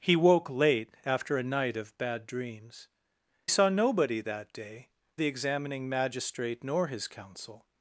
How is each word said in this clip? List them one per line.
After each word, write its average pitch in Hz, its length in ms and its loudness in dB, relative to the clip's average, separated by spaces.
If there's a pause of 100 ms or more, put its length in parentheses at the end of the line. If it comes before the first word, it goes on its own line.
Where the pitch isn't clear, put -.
He 175 140 4
woke 170 340 6
late, 131 460 2 (100)
after 135 320 0
a 127 60 -2
night 131 340 -2
of 110 220 -10
bad 117 260 -6
dreams. 117 640 -10 (600)
Saw 196 200 4
nobody 190 520 2
that 107 320 -8
day, 113 380 -14 (260)
the 156 100 -2
examining 139 640 -2
magistrate 127 760 -4
nor 156 240 -2
his 127 220 -8
counsel. 104 580 -18 (140)